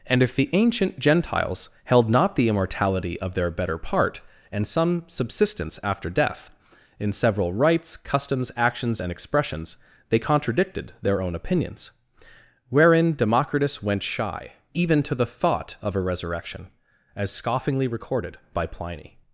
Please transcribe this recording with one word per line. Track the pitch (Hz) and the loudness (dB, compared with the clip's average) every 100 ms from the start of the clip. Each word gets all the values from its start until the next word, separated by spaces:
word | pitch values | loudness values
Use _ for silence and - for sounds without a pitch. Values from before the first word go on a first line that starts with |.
And | - 123 | 2 2
if | 127 | 4
the | - - | 2 2
ancient | 180 233 - 190 - | 4 2 2 -2 2
Gentiles | 147 165 - 90 - 92 - _ | 4 4 2 -2 -2 -4 -8 _
held | - 123 110 | 4 4 6
not | 123 190 | 4 4
the | - 113 | 2 2
immortality | 104 92 - 98 95 87 82 | 2 0 0 0 0 -4 -6
of | 92 | -4
their | 92 87 | -2 -2
better | 82 90 82 | -2 -4 -4
part, | - 190 98 - - - _ | -2 0 0 -2 -20 -20 _
and | 104 104 | -4 0
some | 165 165 175 170 | 0 0 0 -4
subsistence | - 120 - 208 - 80 - | -6 -2 2 0 0 -6 -4
after | 104 98 90 | -4 -4 -2
death, | 95 147 - - - _ - _ _ | 0 -2 -4 -18 -20 _ -20 _ _
in | 104 | -4
several | - 120 104 87 | 0 0 2 -2
rites, | 98 151 165 - - | 2 2 2 -2 -8
customs, | - 143 - 131 123 - | -2 -4 -2 -4 -4 0
actions, | 120 - 120 113 | 0 0 -4 -2
and | 90 | -4
expressions, | 85 - 147 143 80 80 - _ _ _ | -6 -2 -2 -2 -8 -8 -12 _ _ _
they | 117 | 0
contradicted | - 147 - 120 185 - 65 - | 2 2 2 0 0 -4 -10 -4
their | - 98 | -2 0
own | 92 85 | -2 -4
opinions: | - 180 - - - _ _ _ - - _ _ _ | 0 0 0 -6 -14 _ _ _ -20 -20 _ _ _
wherein | 131 165 165 165 | 4 6 6 4
Democritus | 147 110 120 147 143 143 - | 2 2 2 2 0 0 -2
went | 101 101 | -2 -2
shy, | - - 107 80 - _ _ | -2 -4 -6 -6 -12 _ _
even | 170 170 151 | -2 2 2
to | 139 | 2
the | 123 120 | -2 -2
thought | - 175 95 - - | 0 0 0 -6 -6
of | 107 95 | -4 -2
a | |
resurrection, | 92 87 85 85 - 87 85 _ _ _ _ | -2 -4 -4 -6 -8 -14 -16 _ _ _ _
as | - 101 | -6 -4
scoffingly | - 120 127 - 135 131 | -2 -2 -2 -2 -2 -2
recorded | 113 - 127 82 - _ | -4 -4 -4 -4 -14 _
by | - 82 | -6 -6
Pliny. | - 87 80 - - _ | -6 -10 -10 -14 -20 _